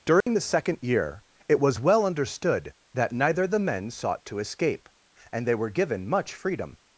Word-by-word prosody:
During 195 Hz, +9 st, +5 dB
the 210 Hz, -3 st, +3 dB
second 170 Hz, -1 st, 0 dB
year, 125 Hz, -, -1 dB, 0.2 s
it -, -, +5 dB
was 140 Hz, -5 st, +3 dB
well 195 Hz, -, +5 dB
understood 155 Hz, -8 st, -1 dB, 0.2 s
that -, -, 0 dB
neither 160 Hz, +9 st, +3 dB
the 215 Hz, +3 st, +1 dB
men 110 Hz, -, -2 dB
sought 115 Hz, -, -4 dB
to 105 Hz, -, -8 dB
escape, 105 Hz, 0 st, -2 dB, 0.4 s
and 115 Hz, +1 st, -4 dB
they 120 Hz, -, +4 dB
were 115 Hz, 0 st, -2 dB
given 105 Hz, -, -1 dB
much -, -, 0 dB
freedom. -, -, -5 dB
140 Hz, 180 wpm, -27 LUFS, 115-185 Hz, 0.4 s, During